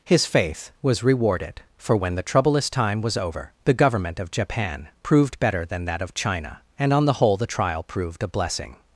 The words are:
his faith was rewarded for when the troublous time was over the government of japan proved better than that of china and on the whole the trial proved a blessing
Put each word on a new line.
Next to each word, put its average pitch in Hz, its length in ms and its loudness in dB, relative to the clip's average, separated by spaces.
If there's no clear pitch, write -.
his 170 220 4
faith - 460 -2
was 127 220 0
rewarded 110 580 0
for - 180 2
when 92 200 0
the 90 80 -2
troublous 143 460 2
time 107 320 -2
was 110 160 -4
over 87 360 -6
the 135 80 4
government 110 460 2
of 90 120 -8
japan 92 580 -6
proved 147 360 2
better 92 260 0
than 90 200 -6
that 85 160 -4
of 87 120 -8
china 82 480 -6
and 139 140 0
on 147 140 2
the 143 80 2
whole 107 240 4
the 110 100 -4
trial 85 360 -4
proved 87 400 -6
a 104 40 -4
blessing 85 500 -6